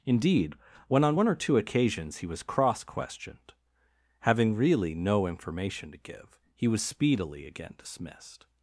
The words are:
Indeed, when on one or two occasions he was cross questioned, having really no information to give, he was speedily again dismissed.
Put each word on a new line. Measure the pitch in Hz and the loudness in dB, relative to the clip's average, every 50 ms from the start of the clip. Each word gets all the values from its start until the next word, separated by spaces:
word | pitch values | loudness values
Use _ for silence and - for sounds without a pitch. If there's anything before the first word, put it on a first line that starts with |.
| _ | _
Indeed, | 135 123 117 131 180 190 120 82 76 - - - - - - - | 2 2 4 4 4 4 4 2 0 -4 -16 -20 -20 -20 -20 -4
when | _ 127 139 151 | _ 4 4 4
on | 147 151 | 4 4
one | 175 214 233 | 4 2 2
or | 170 | 2
two | - - - 147 | 0 2 4 4
occasions | 113 104 - - 123 123 113 - - 80 76 - - | 4 2 2 2 2 2 2 0 -2 -8 -10 -10 -10
he | - | -8
was | 85 82 78 | -8 -8 -8
cross | - - - - 135 127 113 - - | -8 -2 0 2 2 2 2 -2 -8
questioned, | - - - 131 - - - - - - - _ - _ _ _ _ _ _ _ _ _ _ _ _ _ _ | -10 -8 -8 -8 -8 -10 -14 -14 -16 -16 -20 _ -20 _ _ _ _ _ _ _ _ _ _ _ _ _ _
having | - 120 117 117 113 113 107 | 0 0 2 4 2 2 2
really | 104 127 175 175 117 92 80 80 | 2 2 2 2 2 0 -2 -4
no | 82 87 98 104 104 95 | -2 0 2 2 2 2
information | 90 85 - - - 82 90 95 101 - - - 76 | 0 -4 -6 -8 -10 -8 -6 -6 -6 -6 -8 -12 -14
to | - - | -18 -18
give, | _ - - - - _ - _ _ _ _ | _ -18 -18 -18 -18 _ -20 _ _ _ _
he | _ 123 117 | _ 0 2
was | 110 107 | 2 0
speedily | - - - _ 147 147 139 101 90 76 73 71 71 | -2 -4 -2 _ 2 2 2 2 0 -6 -6 -12 -14
again | 76 76 - 82 - - - | -14 -12 -12 -14 -14 -16 -18
dismissed. | - - - - 87 80 - - - - - - - _ _ _ | -18 -18 -12 -12 -12 -12 -12 -16 -20 -20 -20 -20 -20 _ _ _